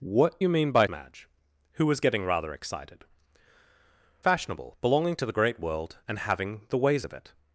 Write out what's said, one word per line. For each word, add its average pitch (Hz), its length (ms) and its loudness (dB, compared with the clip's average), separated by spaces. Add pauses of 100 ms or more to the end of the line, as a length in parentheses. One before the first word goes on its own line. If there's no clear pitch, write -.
"What 113 380 2
you 185 80 2
mean 156 220 2
by 113 180 6
'Madge, 69 400 -12 (460)
who 160 140 0
was 147 120 2
getting 113 240 0
rather 80 300 0
excited. - 520 -12 (1120)
"Fashionable 101 640 -2
belonging 156 340 2
to 131 100 -4
the 110 60 -6
great 110 280 0
world, 80 400 -6 (100)
and 107 100 -6
having 101 480 -4
the 123 100 0
ways 135 280 2
of 80 100 -12
it. - 200 -18 (200)